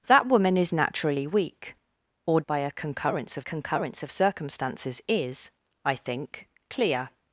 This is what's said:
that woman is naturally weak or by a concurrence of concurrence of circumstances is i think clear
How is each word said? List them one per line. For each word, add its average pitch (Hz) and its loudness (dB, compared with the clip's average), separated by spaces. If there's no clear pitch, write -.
that 247 6
woman 190 6
is 180 2
naturally 147 0
weak 170 -2
or 160 4
by 147 0
a 143 -2
concurrence 147 -4
of 139 -10
concurrence 151 -4
of 147 -8
circumstances 139 -2
is 139 -4
i 135 0
think - -10
clear 135 -2